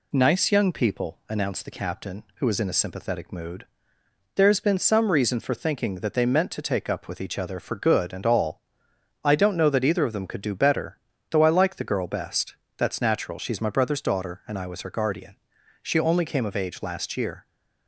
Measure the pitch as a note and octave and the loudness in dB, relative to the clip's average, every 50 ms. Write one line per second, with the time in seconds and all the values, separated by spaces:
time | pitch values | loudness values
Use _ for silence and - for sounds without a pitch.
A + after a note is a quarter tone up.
0 | _ _ - C3+ B2+ C3+ F3 F#3 - - G3+ G3+ G#3 F#3+ - - B2 G#2+ - - | _ _ 2 4 4 4 4 2 2 2 4 4 4 2 2 2 0 0 2 -2
1 | F#2+ E2 - _ _ - A2+ G#2 G2 G2 G2 - - - - - G#2 F2+ F2 - | -6 -8 -8 _ _ -4 -2 -2 -2 -2 -4 -6 -10 -12 -8 -4 -4 -4 -4 -6
2 | - G2+ F#2 G#2 - _ _ _ C3+ A#2+ G2+ F#2 G#2+ F#2+ - - - F#2 - F2+ | -8 -10 -10 -10 -12 _ _ _ -2 0 0 0 -2 -2 -2 -4 -6 -6 -8 -8
3 | - - F#2 F2 E2 - - F2 E2+ E2+ F2 G2+ - _ _ _ _ _ _ _ | -6 -4 -6 -6 -6 -8 -8 -8 -6 -8 -8 -10 -14 _ _ _ _ _ _ _
4 | _ _ _ _ _ _ _ - G3 G3+ G#3 - _ G#3 G3 F#3 - - A3 A3 | _ _ _ _ _ _ _ 4 6 6 6 4 _ 0 0 2 2 2 2 2
5 | A3+ G#3 F3 C#3+ B2+ - B2+ A2+ - - B2 - - D#3+ D3 - - G#2+ F#2+ F#2 | 4 4 4 4 2 2 0 -4 -2 -4 -4 -2 -2 -4 -2 0 -2 -4 -2 -2
6 | G2+ G#2 - C3 A#2+ B2 C3 D3+ F3+ F3 - - - - C3+ G#2+ - - G2 F2+ | -4 -2 0 2 2 4 2 2 0 0 -6 -8 -4 -2 -2 -2 0 -2 -4 -4
7 | - - - - G2 F#2 - - F#2 F#2 F#2+ F2+ - - A#2 G2 - D#3+ D3+ G#2+ | -4 -10 -8 -6 -6 -6 -4 -4 -4 -4 -6 -8 -6 -6 -8 0 2 4 4 4
8 | F2 F2+ - F#2+ F#2+ A#2 A#2+ A2 E2+ D#2 - _ _ _ _ _ _ _ _ _ | 2 0 -6 -2 2 2 2 4 2 -2 -4 _ _ _ _ _ _ _ _ _
9 | _ _ _ _ - D3 D3 D3+ G3 G#3+ F#3+ E3 D#3+ D3+ C#3 C3 B2+ C#3+ E3+ F3+ | _ _ _ _ 2 2 4 4 4 2 4 4 2 4 4 4 2 2 2 2
10 | D3+ A#2+ G#2+ G2+ F#2+ - - G#2 G2+ G#2+ G2 G2 C#3+ C#3+ C3+ F#2 E2 E2 - _ | 0 0 -2 -4 -6 -6 -8 -6 -4 -4 0 2 2 2 2 0 -4 -8 -12 _
11 | _ _ _ _ _ _ - D#3 D#3 D#3+ D#3+ F3+ F#3+ F#3 - - - - G#2+ F#2+ | _ _ _ _ _ _ 2 4 4 4 6 4 2 2 0 -8 -4 -2 -2 -2
12 | F2+ F2+ - F#2+ E2+ - - - - - - _ _ _ _ - C3 A#2 - - | -2 -2 -4 -6 -6 -4 -6 -6 -6 -6 -12 _ _ _ _ -2 -2 -2 0 0
13 | B2+ A2+ A2 - - - E2+ F2 - - A2 G2 A2+ G#2+ - C3+ B2+ B2+ D3 C#3 | 0 0 0 0 -4 -10 -10 -8 -6 -6 -4 -2 -2 -2 0 0 0 0 -2 -2
14 | - - G2+ F#2+ F#2 F2+ F2 - _ - A2 G2 F#2 F#2 F2+ - - F#2+ - A2+ | 0 -2 -2 0 -2 -6 -10 -10 _ -8 -8 -6 -6 -6 -8 -8 -10 -8 -4 -2
15 | G#2+ G#2+ F#2+ F2+ F2 E2 - _ _ _ _ _ _ _ _ _ _ - - D#3+ | -2 -2 -2 -6 -10 -18 -20 _ _ _ _ _ _ _ _ _ _ -2 -2 0
16 | D3 D#3+ E3+ F3+ E3 - - C3+ A#2 G#2 - G#2 F#2+ F2+ - - - F#2 F2 E2+ | 2 2 2 0 0 0 -2 -2 -2 0 -2 -2 -4 -4 -4 -6 -6 -6 -6 -6
17 | - - - B2+ A#2 F#2 - - _ _ _ _ _ _ _ _ _ | -8 -8 -6 -4 -4 -4 -6 -10 _ _ _ _ _ _ _ _ _